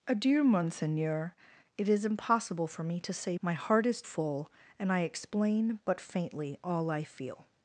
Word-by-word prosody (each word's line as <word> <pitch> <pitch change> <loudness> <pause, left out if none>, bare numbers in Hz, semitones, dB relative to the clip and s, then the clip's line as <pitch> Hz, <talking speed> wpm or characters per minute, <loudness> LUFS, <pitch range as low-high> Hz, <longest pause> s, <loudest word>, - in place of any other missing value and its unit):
Adieu, 265 +4 +4
monseigneur, 160 - +2 0.4
it 205 -2 -1
is 210 0 +4
impossible 215 -5 +1
for 160 +1 -8
me 170 +2 -3
to 190 +2 -5
say; 180 -1 -3
my 175 -2 0
heart 220 +7 +3
is 240 0 +1
full, 150 -7 -4 0.3
and 195 -2 0
I 185 - +3
explain 210 +6 0
but 185 -1 0
faintly 150 -6 -5
all 170 -2 -1
I 155 -1 -2
feel." 130 -4 -11
180 Hz, 165 wpm, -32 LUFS, 160-215 Hz, 0.4 s, Adieu